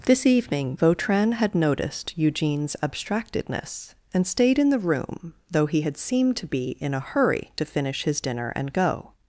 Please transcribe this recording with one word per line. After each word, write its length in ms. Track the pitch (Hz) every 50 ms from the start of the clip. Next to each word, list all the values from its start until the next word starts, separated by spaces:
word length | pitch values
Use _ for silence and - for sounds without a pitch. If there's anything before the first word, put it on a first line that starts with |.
| -
This 220 | - 262 262 -
evening 500 | 269 254 247 - - - 143 139 127 131
Vautrin 560 | - 170 165 175 - - - 196 202 208 226 240
had 200 | 226 226 202 -
noticed 600 | 175 160 151 139 - - 143 - - - - -
Eugene's 600 | 165 156 151 139 - 160 151 147 143 147 147 - -
abstractedness, 1120 | - 147 - - - - 196 220 226 - - - - - 139 - - - - - - - - _ _ _ -
and 100 | 180 185
stayed 320 | - - - 247 254 262
in 140 | 277 285 285
the 80 | 277 240
room, 560 | 190 170 151 127 - - - - - 165 - _ _ _
though 160 | 170 156 151
he 140 | 147 156 156
had 140 | 151 151 147
seemed 400 | - - - 247 254 254 254 247
to 100 | - -
be 280 | 151 - 131 123 131 - -
in 160 | - 143 139
a 40 | 135
hurry 520 | 135 - - 285 262 180 - - - - _
to 80 | - 151
finish 400 | - - 151 139 135 139 - -
his 180 | 156 147 -
dinner 280 | - 135 120 120 120 117 -
and 160 | - 139 139
go. 380 | 131 185 185 156 110 - - - _ _ _